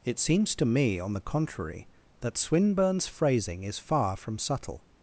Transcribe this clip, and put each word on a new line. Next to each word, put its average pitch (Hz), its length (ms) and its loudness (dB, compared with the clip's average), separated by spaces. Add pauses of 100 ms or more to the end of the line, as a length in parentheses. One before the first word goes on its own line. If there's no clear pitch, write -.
It 120 140 -2
seems 196 380 2
to 151 100 0
me, 117 340 2
on 95 140 -4
the 98 80 -4
contrary, - 680 -4 (340)
that 120 160 -6
Swinburne's 190 720 2
phrasing 101 560 0
is 101 140 -6
far 113 360 0
from 110 240 -8
subtle. - 460 -6 (180)